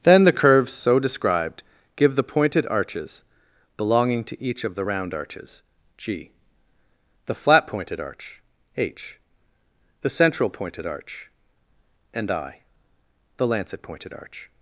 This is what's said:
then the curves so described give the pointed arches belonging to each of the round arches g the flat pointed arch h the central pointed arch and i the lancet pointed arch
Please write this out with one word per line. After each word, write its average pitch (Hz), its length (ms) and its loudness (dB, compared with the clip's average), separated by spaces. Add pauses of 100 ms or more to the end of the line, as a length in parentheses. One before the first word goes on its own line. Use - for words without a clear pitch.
then 185 200 8
the 180 100 8
curves 135 400 4
so 123 260 2
described 90 640 -2 (320)
give 139 200 2
the 131 80 0
pointed 151 440 0
arches - 560 -4 (540)
belonging 117 480 2
to - 180 -12
each 127 200 -6
of 95 120 -6
the 95 100 -4
round 95 300 -4
arches - 500 -12 (340)
g 82 340 -8 (920)
the 120 100 -4
flat 151 320 4
pointed 90 320 -8
arch - 420 -14 (360)
h - 420 -6 (800)
the 143 80 -2
central 151 400 2
pointed 85 360 -8
arch - 440 -10 (840)
and 104 180 -4
i 76 300 -6 (760)
the 127 100 0
lancet 110 360 -4
pointed - 320 -14
arch - 360 -18 (120)